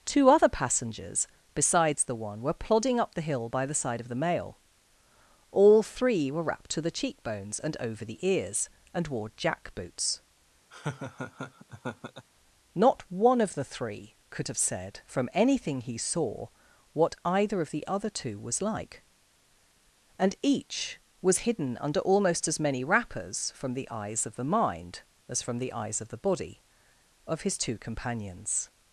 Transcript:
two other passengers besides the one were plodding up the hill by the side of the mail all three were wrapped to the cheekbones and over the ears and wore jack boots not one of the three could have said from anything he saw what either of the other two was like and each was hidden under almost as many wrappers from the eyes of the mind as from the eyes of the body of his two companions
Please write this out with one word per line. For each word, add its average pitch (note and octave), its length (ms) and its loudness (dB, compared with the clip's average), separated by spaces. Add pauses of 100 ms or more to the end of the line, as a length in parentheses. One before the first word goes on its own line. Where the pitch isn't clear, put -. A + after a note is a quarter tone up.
two C#4 240 6
other D#4 200 8
passengers - 760 -2 (260)
besides D#3 520 4
the B2+ 100 -4
one G#2+ 260 -8
were C#3+ 120 0
plodding A#3+ 460 2
up - 160 -2
the F3 60 -4
hill C3+ 280 -4
by C3 160 0
the C#3 100 -6
side A#2+ 260 -2
of B2 80 -12
the A#2+ 60 -6
mail C3 420 -2 (920)
all G#3 320 10
three F#3+ 480 0
were E3 120 -2
wrapped - 280 -4
to E3 100 -2
the D#3+ 100 -2
cheekbones G#2 680 -6
and - 200 -4
over A2+ 240 -6
the A2 240 -10
ears C3 420 0 (240)
and F3 140 -2
wore A2 300 -4
jack - 380 -4
boots - 460 -4 (2500)
not A3 340 4
one A#3 320 4
of G#3 140 0
the C#3 100 -4
three G#2 500 -8 (160)
could - 180 -4
have A#2 100 -4
said G2 480 -4
from B2+ 280 -2
anything G3+ 460 2
he A#2 180 -8
saw A#2 480 -4 (460)
what D#3 320 2
either G3 360 0
of D3+ 120 -4
the D3+ 160 -6
other G3 220 -4
two G#2 280 -8
was A#2 240 -6
like - 400 -6 (1120)
and G3 280 2
each - 560 -2 (220)
was F#3 160 4
hidden D#3 400 -2
under D3 220 -2
almost F#3+ 460 4
as D#3+ 140 -2
many C#3 240 0
wrappers C3+ 720 -2
from B2+ 180 -6
the C3 160 -6
eyes A2 380 -4
of G#2+ 80 -12
the B2 80 -6
mind A2+ 580 -2 (260)
as B2 140 -4
from A#2+ 160 -4
the B2 140 -4
eyes A2 280 -6
of G#2+ 100 -10
the A2 80 -10
body E3+ 420 -2 (680)
of D#3+ 160 -6
his F#3+ 160 -2
two A2+ 200 -4
companions G#2+ 920 -6 (220)